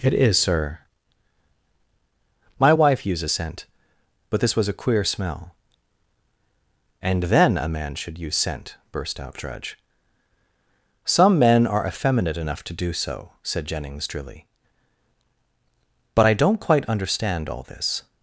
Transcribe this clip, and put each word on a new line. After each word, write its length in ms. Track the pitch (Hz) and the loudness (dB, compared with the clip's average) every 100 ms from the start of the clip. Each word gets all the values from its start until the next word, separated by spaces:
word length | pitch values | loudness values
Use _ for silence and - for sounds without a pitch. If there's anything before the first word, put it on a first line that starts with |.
"It 120 | 131 | 2
is, 260 | - 127 - | 4 4 4
sir. 400 | - 82 76 78 _ _ _ _ _ _ _ _ _ _ _ _ _ _ _ _ _ _ | 2 0 0 -8 _ _ _ _ _ _ _ _ _ _ _ _ _ _ _ _ _ _
My 160 | 160 | 4
wife 340 | 160 151 131 | 6 4 4
uses 280 | 101 85 78 | -2 -2 -4
scent. 340 | - 80 - - _ _ _ _ _ _ | -4 -6 -8 -18 _ _ _ _ _ _
But 120 | 107 | -2
this 160 | 120 - | 0 0
was 120 | 104 | -2
a 40 | |
queer 320 | 95 - 110 | -2 0 0
smell. 500 | 98 - 92 80 - _ _ _ _ _ _ _ _ _ _ _ _ _ _ _ | 0 -4 -6 -6 -14 _ _ _ _ _ _ _ _ _ _ _ _ _ _ _
And 240 | 95 92 | -2 0
then 320 | 87 120 170 85 | 2 4 4 2
a 120 | 76 | -2
man 260 | 78 73 | -4 -6
should 240 | 71 - 82 | -8 -10 -10
use 180 | 80 - | -6 -4
scent," 380 | - 69 - - _ | -4 -6 -12 -20 _
burst 300 | 73 73 - | -8 -8 -10
out 140 | 67 | -12
Drudge. 440 | - 71 55 - - _ _ _ _ _ _ _ _ _ _ _ _ | -10 -12 -10 -14 -16 _ _ _ _ _ _ _ _ _ _ _ _
"Some 340 | - - 190 175 | -2 4 6 8
men 280 | 120 117 117 | 6 6 4
are 200 | 104 98 | 0 -4
effeminate 500 | - 135 127 85 78 | -2 0 2 0 -2
enough 280 | 78 71 | -4 -6
to 80 | - | -10
do 200 | 85 87 | -6 -4
so," 400 | 82 - 55 - _ | -4 -6 -8 -12 _
said 240 | - 87 76 | -6 -6 -4
Jennings 400 | 78 71 71 - | -6 -8 -10 -8
drily. 400 | 76 67 53 _ _ _ _ _ _ _ _ _ _ _ _ _ _ _ _ _ | -8 -10 -16 _ _ _ _ _ _ _ _ _ _ _ _ _ _ _ _ _
"But 120 | - | 2
I 80 | 113 | 4
don't 280 | 104 156 220 | 4 2 2
quite 280 | - 151 - | 2 0 2
understand 600 | 110 95 - 107 87 71 | -4 -2 -4 -2 -4 -4
all 160 | 60 | -8
this." 400 | - - - - _ _ | -12 -8 -8 -8 _ _